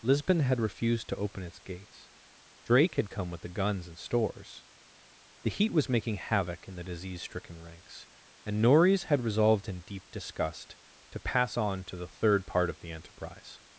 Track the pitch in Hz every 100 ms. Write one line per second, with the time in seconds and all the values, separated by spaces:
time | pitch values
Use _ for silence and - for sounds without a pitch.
0 | 113 143 - 175 131 123 110 - 117 117
1 | - 117 104 - 87 - - 90 104 -
2 | - - - - - - - 123 151 -
3 | 107 104 87 85 90 90 101 98 85 82
4 | - 120 107 - 101 - - - - -
5 | - - - - 107 - 214 - - 120
6 | 113 104 - 107 90 87 - 92 87 85
7 | 95 90 - 90 - 85 82 82 - -
8 | - - - - - 104 113 151 180 196
9 | - 143 120 104 107 107 101 90 - 98
10 | - 104 - - 82 - - - - -
11 | - 104 - 127 123 120 107 95 92 90
12 | 87 - 110 101 95 90 87 85 85 82
13 | - - 82 - - - -